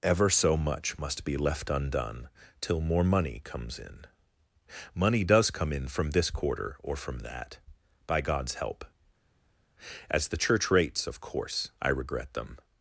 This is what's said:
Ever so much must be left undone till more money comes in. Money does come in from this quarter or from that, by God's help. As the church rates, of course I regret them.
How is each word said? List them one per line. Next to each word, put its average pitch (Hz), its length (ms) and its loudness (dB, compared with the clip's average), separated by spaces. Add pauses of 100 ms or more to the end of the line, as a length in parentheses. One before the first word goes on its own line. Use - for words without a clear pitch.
Ever 92 280 4
so 80 260 4
much 76 400 -2
must 73 260 -6
be 71 140 -2
left 73 320 -2
undone 67 600 -2 (300)
till 82 220 -2
more 82 220 2
money 87 400 2
comes 60 340 -8
in. - 280 -14 (920)
Money 104 280 2
does 107 280 6
come 78 200 -2
in 69 160 -2
from 76 220 -2
this 85 220 2
quarter - 500 -2
or 71 140 -4
from 64 240 -8
that, 60 400 -10 (480)
by 78 120 2
God's 71 360 -2
help. - 280 -6 (1200)
As - 200 0
the - 100 -4
church - 320 2
rates, - 380 4
of - 120 -12
course - 520 -6 (100)
I 67 60 0
regret 65 460 -2
them. 57 260 -8 (200)